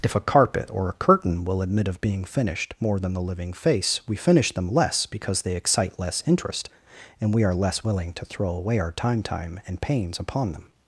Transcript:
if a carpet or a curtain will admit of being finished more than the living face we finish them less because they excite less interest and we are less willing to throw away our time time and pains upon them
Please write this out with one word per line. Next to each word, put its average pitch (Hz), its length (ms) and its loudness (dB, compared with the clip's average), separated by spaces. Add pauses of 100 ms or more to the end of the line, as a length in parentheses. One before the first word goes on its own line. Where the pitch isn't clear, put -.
if 113 120 0
a 101 60 4
carpet - 500 0
or 95 180 -2
a - 140 -8
curtain 90 420 4
will 92 160 0
admit 98 260 0
of 90 140 -4
being 98 220 -2
finished - 560 -2
more 107 180 0
than 92 160 -2
the 92 80 -2
living 90 320 -6
face - 540 0
we 107 80 0
finish 165 360 6
them 90 220 -2
less - 320 2
because - 380 -4
they 90 120 0
excite - 440 0
less 87 260 -4
interest - 460 0 (480)
and 107 160 2
we 113 80 6
are 92 100 4
less 90 320 0
willing 92 300 -2
to - 120 -10
throw 95 260 -4
away 95 280 0
our 85 140 -2
time 120 300 0
time 85 440 -6
and 90 140 -6
pains 104 360 -2
upon 101 360 -2
them - 160 -14 (180)